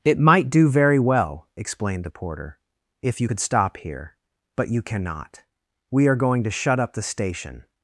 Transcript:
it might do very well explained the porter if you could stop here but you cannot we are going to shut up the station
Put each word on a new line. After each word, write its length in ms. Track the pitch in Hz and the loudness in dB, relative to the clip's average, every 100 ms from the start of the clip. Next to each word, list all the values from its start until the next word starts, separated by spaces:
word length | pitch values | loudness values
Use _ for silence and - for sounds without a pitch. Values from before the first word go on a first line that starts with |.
it 120 | 151 147 | 2 4
might 320 | 151 185 131 | 6 6 4
do 180 | 160 156 | 4 4
very 300 | 139 143 143 | 6 4 4
well 500 | 123 127 82 73 _ | 4 2 0 -6 _
explained 480 | - - - 101 92 | -12 -12 -6 -4 -4
the 80 | 85 | -8
porter 480 | - 87 76 73 - _ _ _ _ | -10 -10 -8 -12 -16 _ _ _ _
if 180 | 127 - | -6 -2
you 80 | |
could 140 | 117 107 | -4 -4
stop 400 | - 120 95 - | -2 0 0 -4
here 400 | 80 67 76 _ _ _ _ | -12 -12 -14 _ _ _ _
but 140 | - 117 | -6 -2
you 140 | 117 | -4
cannot 640 | - 107 90 78 - - _ _ _ _ _ | -4 -6 -6 -8 -12 -20 _ _ _ _ _
we 160 | 131 139 | 2 2
are 100 | 127 | 2
going 260 | 127 123 | 0 0
to 80 | 110 | -2
shut 280 | - 143 127 | -4 -2 0
up 180 | 120 | -2
the 80 | - | -6
station 600 | - - 98 85 - 62 - _ | -8 -6 -6 -6 -12 -18 -20 _